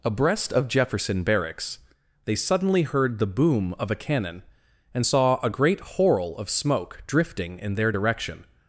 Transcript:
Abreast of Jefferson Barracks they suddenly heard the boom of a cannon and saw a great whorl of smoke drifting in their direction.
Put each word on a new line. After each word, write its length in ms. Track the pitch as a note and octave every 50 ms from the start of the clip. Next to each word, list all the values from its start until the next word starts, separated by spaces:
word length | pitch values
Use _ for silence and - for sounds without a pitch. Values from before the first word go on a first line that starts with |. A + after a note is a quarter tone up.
| _
Abreast 480 | A#2 G#2 G2 C3+ E3 G3+ G#3+ - -
of 160 | - F3+ D3+
Jefferson 560 | A#2 - C3+ B2+ - - G2+ - - G2 F#2 F2
Barracks 540 | G2+ G#2+ G2+ E2 D#2+ D#2+ - - - - - - _ _ _ _ _ _ _ _
they 80 | - A2
suddenly 500 | - - - F#3 F#3 F#3 F#3+ F#3+ F#3 D#3+
heard 360 | - - C#3 C3 B2+ A#2 G#2
the 80 | A2+
boom 480 | G#2 F#2 A#2 D3+ E3+ C#3+ G#2+ F#2+ F2+ F2+
of 140 | - - G2
a 40 | G#2+
cannon 460 | - - - D3+ C3 G2+ E2+ E2+ F2+ - - - _ _ _ _ _ _ _ -
and 100 | B2+ A#2+
saw 360 | - - C3+ C3 B2+ B2+ - -
a 60 |
great 500 | A#2 G2 - C#3 E3 G3 - - - -
whorl 380 | - F#3 F#3+ C3+ G2 F2 F2 -
of 120 | - G#2 -
smoke 520 | - - - D3 C#3 G#2 F2+ - - - -
drifting 500 | - - D3+ E3+ - - - F2 E2+ F2+
in 160 | F2+ G#2 G#2 G2
their 180 | G2+ A2 A2+
direction. 560 | G2+ G2 G2+ A2+ A2+ - - - D#2 - - _ _ _ _